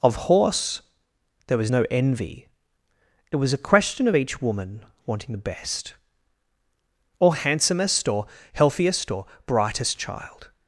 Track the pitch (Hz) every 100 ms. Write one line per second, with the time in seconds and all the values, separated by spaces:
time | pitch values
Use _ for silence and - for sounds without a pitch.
0 | 127 110 - 185 208 - - - _ _
1 | _ _ _ _ - 120 110 123 113 127
2 | 131 127 113 127 _ _ _ _ _ _
3 | _ _ _ 147 135 135 - 202 - -
4 | 247 160 131 - 120 101 95 107 - _
5 | - 107 - 107 101 90 - - - -
6 | _ _ _ _ _ _ _ _ _ _
7 | _ _ 180 151 143 151 - 175 - -
8 | - 104 - - - - 147 - 180 185
9 | - 95 - - - 120 104 - 120 -
10 | - - - - - _